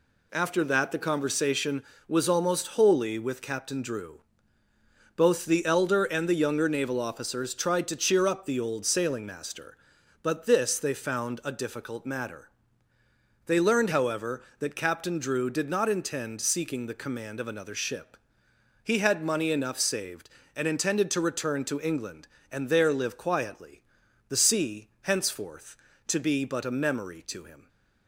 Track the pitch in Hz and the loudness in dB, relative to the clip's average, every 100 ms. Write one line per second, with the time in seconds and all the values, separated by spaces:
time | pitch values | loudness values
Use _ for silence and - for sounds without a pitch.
0 | _ _ _ 160 175 175 147 135 139 160 | _ _ _ -2 0 0 2 2 2 -2
1 | 160 147 139 - 143 135 151 139 - - | 0 0 0 0 0 0 0 -4 -8 -20
2 | - 160 147 175 175 180 - - 214 156 | 0 2 4 2 2 0 -2 6 6 6
3 | 110 110 117 127 - 135 - 135 120 110 | 2 -2 -4 -6 -6 -6 -4 -6 -4 -6
4 | 85 76 _ _ _ _ _ _ _ _ | -8 -16 _ _ _ _ _ _ _ _
5 | _ - 170 170 160 170 165 170 185 196 | _ 6 6 6 2 2 4 2 4 2
6 | 190 160 170 170 147 151 160 147 131 123 | 2 0 2 4 4 4 2 0 0 -2
7 | 117 - 120 123 127 - 180 175 160 151 | -2 -6 -6 -4 -6 -2 0 0 -2 -2
8 | - 185 190 185 - 127 113 113 101 180 | 2 4 4 0 -2 -2 -2 -2 0 2
9 | 170 123 104 87 80 - - - _ _ | 2 0 -6 -10 -12 -12 -16 -20 _ _
10 | _ _ 160 160 - 220 123 - 147 131 | _ _ -2 -2 4 4 4 0 -2 -2
11 | - 127 120 117 143 127 123 120 - 117 | -4 -4 -4 -4 -6 -6 -8 -8 -10 -10
12 | 135 135 117 80 - _ _ _ _ _ | -6 -6 -6 -10 -20 _ _ _ _ _
13 | _ _ _ _ - 170 180 233 220 156 | _ _ _ _ 0 4 4 4 4 2
14 | 123 110 117 127 - _ 147 - 165 165 | 2 0 -6 -8 -12 _ -6 -2 -2 0
15 | 180 170 131 131 127 123 143 180 220 196 | -2 -4 0 0 0 -2 -2 0 0 0
16 | - 143 113 110 - 175 156 131 117 113 | -4 -6 -8 -4 -2 -2 -4 -6 -6 -8
17 | 139 120 110 110 117 107 98 104 - 113 | -6 -6 -8 -8 -8 -8 -10 -6 -6 -6
18 | - - _ _ _ _ _ _ - 220 | -10 -20 _ _ _ _ _ _ -2 2
19 | 208 180 160 156 160 151 131 127 - 117 | 2 2 0 0 0 0 -2 -2 -2 -2
20 | 95 87 - - _ - 156 156 190 208 | -8 -14 -20 -20 _ -4 -2 0 0 0
21 | 196 180 165 160 156 143 131 143 160 151 | 0 2 0 0 -2 -2 -4 -4 -2 -2
22 | 107 78 - _ _ 135 127 160 160 139 | -4 -12 -20 _ _ -8 2 4 4 2
23 | 123 - 175 170 110 - 78 71 _ _ | -2 -4 -2 0 -2 -10 -20 -20 _ _
24 | _ _ _ 131 - 220 131 107 - _ | _ _ _ 2 4 4 0 -4 -14 _
25 | - 196 - - 92 78 - - _ _ | 0 0 0 -4 -10 -12 -20 -20 _ _
26 | - 160 156 143 131 127 123 127 151 127 | -4 -2 0 0 0 -4 -2 0 0 -2
27 | 95 82 - 95 80 73 _ _ _ _ | -6 -12 -12 -12 -14 -20 _ _ _ _